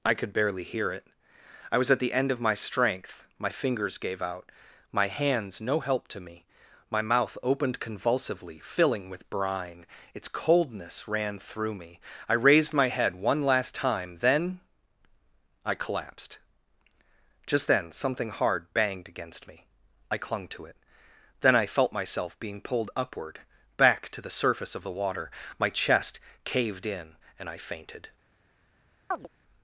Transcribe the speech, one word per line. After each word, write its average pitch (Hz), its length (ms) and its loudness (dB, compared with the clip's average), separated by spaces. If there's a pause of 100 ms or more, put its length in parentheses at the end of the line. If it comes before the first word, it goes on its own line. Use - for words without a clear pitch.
I 117 100 2
could 110 200 -4
barely 98 300 2
hear 104 280 -4
it. 95 140 -8 (640)
I 117 60 4
was 127 140 4
at 127 80 6
the 127 140 0
end 135 180 2
of 120 100 -2
my 110 140 2
strength; - 680 -2 (140)
my 101 140 -2
fingers 107 480 -2
gave 92 200 -4
out; 90 320 -6 (400)
my 101 160 2
hands 110 540 0
no 127 180 0
help 135 280 0
to - 120 -8
me; 85 260 -14 (440)
my 110 140 2
mouth 113 400 2
opened 131 360 2
convulsively, 104 800 -2
filling 107 540 2
with - 180 -12
brine; 95 560 -2 (300)
its - 120 -8
coldness 127 800 2
ran 107 300 0
through 110 380 -4
me; 85 240 -14 (280)
I 110 60 4
raised 143 400 6
my 135 140 4
head 120 280 0
one 123 280 2
last 131 320 2
time, 92 460 -2
then 165 400 2 (1040)
I 104 120 0
collapsed.... - 640 -6 (1040)
Just - 240 0
then 92 240 2
something 127 380 -2
hard 98 440 0
banged 98 360 0
against 85 400 -12
me. - 180 -20 (420)
I 110 80 0
clung 101 320 -4
to - 160 -12
it. 80 120 -18 (640)
Then 127 160 6
I 107 100 2
felt - 240 2
myself 95 480 -4
being 101 220 -8
pulled 113 340 -2
upward, 90 460 -6 (360)
back 123 340 4
to - 100 -10
the 92 140 -8
surface 117 420 0
of 90 60 -8
the 92 140 -6
water; 92 320 -2 (300)
my 104 100 2
chest - 520 0 (240)
caved 107 420 -2
in, 85 300 -8 (200)
and 92 120 -10
I 82 80 -10
fainted. - 540 -12 (1500)